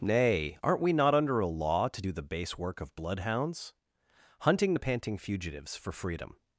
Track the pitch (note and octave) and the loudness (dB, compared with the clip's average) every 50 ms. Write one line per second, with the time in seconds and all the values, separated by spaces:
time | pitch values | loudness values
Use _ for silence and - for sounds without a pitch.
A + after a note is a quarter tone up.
0 | F#2 G2 A2 A#2+ B2+ A#2+ G#2 E2 D#2 D2 D2 - - D3 F3+ - E3+ F3+ E3+ D3+ | 2 4 4 4 6 4 4 2 0 -4 -6 -2 0 0 0 2 2 2 4 6
1 | C#3 D3 C#3+ D3 D3+ C#3+ C3 A2+ G2 E2+ E2 D#2+ D#2 D#2 D#2+ F2 A2 C3 - - | 6 6 6 4 4 4 2 2 2 0 0 0 0 2 2 2 2 0 -2 -4
2 | F#2+ F#2+ E2 D#2+ D2 C#2+ E2 E2 F2 - - - F2 F2+ F2+ - D#2+ D2 _ - | -4 -4 -4 -4 -6 -6 -6 -6 -4 -6 -6 -4 -6 -6 -4 -6 -10 -10 _ -8
3 | D#2+ E2 G2 F#2 F2 A2+ A2 A#2+ C#3+ E3 E3+ - - - _ _ _ _ _ _ | -6 -4 -4 -4 -2 -2 -2 -2 -2 -4 -4 -8 -12 -14 _ _ _ _ _ _
4 | _ _ _ _ - _ _ _ - D3+ F#3 F#3+ G3+ F#3+ F3 D#3 - C#3 B2+ A#2 | _ _ _ _ -20 _ _ _ 2 2 4 4 4 2 2 2 2 0 -2 -2
5 | - A2+ G#2+ F#2+ - - G2+ F#2+ F2 E2+ D2 C#2+ C2+ - - - - G2 - - | -2 -4 -6 -6 -4 -4 -4 -4 -4 -6 -8 -8 -10 -10 -12 -8 -8 -8 -8 -4
6 | - F#2 E2+ D#2+ - G1+ - _ _ _ _ | -4 -4 -4 -4 -8 -12 -14 _ _ _ _